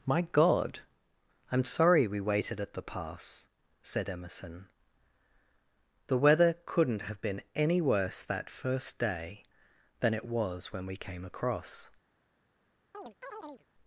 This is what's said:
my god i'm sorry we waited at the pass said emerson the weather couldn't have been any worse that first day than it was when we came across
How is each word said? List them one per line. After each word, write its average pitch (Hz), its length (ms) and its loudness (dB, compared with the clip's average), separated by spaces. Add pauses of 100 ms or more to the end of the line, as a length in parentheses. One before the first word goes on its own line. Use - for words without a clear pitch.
my 147 160 2
god 151 560 4 (720)
i'm 127 140 2
sorry 165 420 4
we 101 140 -2
waited 104 400 0
at 101 100 -6
the 92 100 -6
pass - 680 -8 (340)
said - 260 -4
emerson 90 640 -10 (1400)
the 131 100 2
weather 156 380 6 (100)
couldn't 127 380 2
have 104 200 -8
been 98 200 -4 (140)
any 165 260 2
worse 101 420 2
that - 280 -6
first - 480 -4
day 92 460 -4 (560)
than 113 120 4
it 107 120 -4
was 104 480 -2
when 92 120 -6
we 95 120 -6
came 90 260 -10
across - 680 -6 (2000)